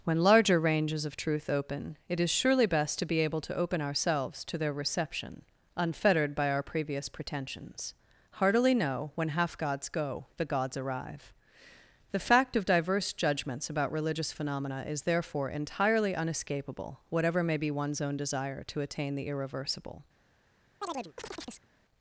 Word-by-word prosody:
When 165 Hz, 0 st, +2 dB
larger 200 Hz, -3 st, +9 dB
ranges 155 Hz, -1 st, +1 dB
of 150 Hz, -1 st, -6 dB
truth 150 Hz, +1 st, -2 dB
open, 140 Hz, +1 st, -3 dB
it 175 Hz, 0 st, -2 dB
is 175 Hz, -2 st, +3 dB
surely 260 Hz, +2 st, +5 dB
best 150 Hz, -6 st, +1 dB
to -, -, -1 dB
be 165 Hz, -1 st, +1 dB
able 160 Hz, 0 st, +1 dB
to -, -, -6 dB
open 175 Hz, -1 st, 0 dB
ourselves 145 Hz, -1 st, 0 dB
to -, -, -5 dB
their 155 Hz, -2 st, -1 dB
reception, 145 Hz, +3 st, -3 dB, 0.3 s
unfettered 165 Hz, -3 st, +3 dB
by 145 Hz, -1 st, +1 dB
our 140 Hz, 0 st, +1 dB
previous 145 Hz, -2 st, -3 dB
pretensions. 145 Hz, -3 st, -8 dB, 0.4 s
"Heartily 230 Hz, +6 st, +5 dB
know, 150 Hz, -, 0 dB
when 160 Hz, 0 st, -1 dB
half 170 Hz, +2 st, -1 dB
gods 140 Hz, -3 st, -2 dB
go, 145 Hz, -5 st, -4 dB
the 165 Hz, -, -1 dB
gods 130 Hz, -3 st, -2 dB
arrive." 130 Hz, -1 st, -6 dB, 0.8 s
The 195 Hz, -, -1 dB
fact 250 Hz, +6 st, +5 dB
of 220 Hz, -5 st, +2 dB
diverse 185 Hz, +2 st, +3 dB
judgments 145 Hz, -3 st, -1 dB
about 150 Hz, -3 st, -1 dB
religious 155 Hz, 0 st, -2 dB
phenomena 140 Hz, -3 st, -4 dB
is 150 Hz, -2 st, -4 dB
therefore 160 Hz, -6 st, -1 dB
entirely 200 Hz, +7 st, +2 dB
unescapable, 145 Hz, -4 st, -5 dB
whatever 165 Hz, +2 st, +2 dB
may 160 Hz, -2 st, +1 dB
be 155 Hz, 0 st, -1 dB
one's 145 Hz, +1 st, -2 dB
own 140 Hz, -1 st, -2 dB
desire 140 Hz, -1 st, -3 dB
to 150 Hz, -, -5 dB
attain 140 Hz, 0 st, -4 dB
the 140 Hz, 0 st, -5 dB
irreversible. 135 Hz, 0 st, -5 dB
155 Hz, 150 wpm, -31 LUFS, 140-170 Hz, 0.8 s, larger